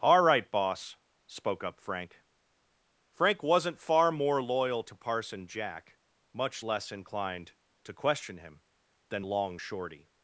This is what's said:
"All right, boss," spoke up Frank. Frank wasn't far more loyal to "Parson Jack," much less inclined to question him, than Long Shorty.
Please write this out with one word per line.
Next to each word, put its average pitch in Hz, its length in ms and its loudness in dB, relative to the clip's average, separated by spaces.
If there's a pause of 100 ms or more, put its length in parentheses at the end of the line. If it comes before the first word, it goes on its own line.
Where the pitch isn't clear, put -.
"All 170 200 8
right, 147 280 4
boss," 95 460 -2 (320)
spoke - 360 -4
up 87 160 -6
Frank. 90 420 -8 (880)
Frank 196 320 0
wasn't 160 340 2
far 165 340 4
more 143 300 2
loyal 123 420 0
to - 120 -14
"Parson 110 500 -4
Jack," 90 540 -10 (340)
much 131 300 -4
less 110 280 -4
inclined 95 600 -6 (320)
to 107 80 -16
question 139 460 -4
him, 80 240 -20 (480)
than 101 140 -4
Long 98 360 -2
Shorty. 85 540 -10 (140)